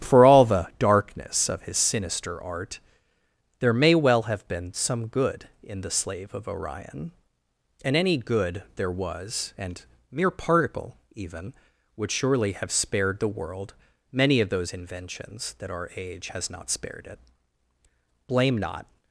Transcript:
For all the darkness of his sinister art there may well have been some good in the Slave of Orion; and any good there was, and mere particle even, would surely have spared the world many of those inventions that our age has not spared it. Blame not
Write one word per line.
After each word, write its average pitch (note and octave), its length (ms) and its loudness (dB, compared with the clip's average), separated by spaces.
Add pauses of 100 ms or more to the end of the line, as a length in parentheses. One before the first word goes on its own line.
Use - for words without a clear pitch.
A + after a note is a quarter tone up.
For B2+ 240 10
all C3+ 180 12
the G2+ 240 2 (100)
darkness - 680 2
of F#2 160 -6
his - 140 -8
sinister F2 680 -4
art F2 360 -10 (800)
there A#2+ 140 4
may D3+ 220 6
well B2+ 280 4
have G#2+ 240 -6
been F2+ 260 -8
some A#2 360 -4
good - 420 -4 (120)
in G2 200 -10
the F2+ 80 -8
Slave F#2+ 440 -6
of G#2+ 140 -10
Orion; F#2 640 -10 (720)
and C3+ 120 0
any F3+ 200 2
good F#2+ 480 -2 (120)
there F#2 140 -2
was, F2+ 680 -8
and F2+ 260 -10 (260)
mere E3+ 200 0
particle - 680 0 (180)
even, F2 380 -10 (460)
would G#2 120 -4
surely B2 440 0
have - 180 -8
spared G2 500 -2
the A2 80 0
world G2 460 -8 (380)
many C3+ 280 4
of G#2 80 0
those F2+ 240 -2
inventions - 840 -12
that F#2 140 -10
our F2 240 -8
age F2+ 320 -10
has F#2 220 -8
not F2 180 -12
spared - 420 -8
it. G2+ 80 -16 (1080)
Blame B2+ 300 4
not E2+ 280 -6 (240)